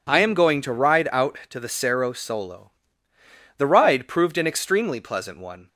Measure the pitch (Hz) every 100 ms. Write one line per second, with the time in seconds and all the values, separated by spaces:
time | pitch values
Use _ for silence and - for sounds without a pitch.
0 | - 151 214 190 170 143 135 120 143 160
1 | 151 127 139 - - 127 117 - 127 127
2 | 123 120 - 113 92 90 101 _ _ _
3 | _ _ _ - _ _ 139 190 202 131
4 | - 170 170 170 160 - - 196 233 120
5 | - 98 95 82 92 90 90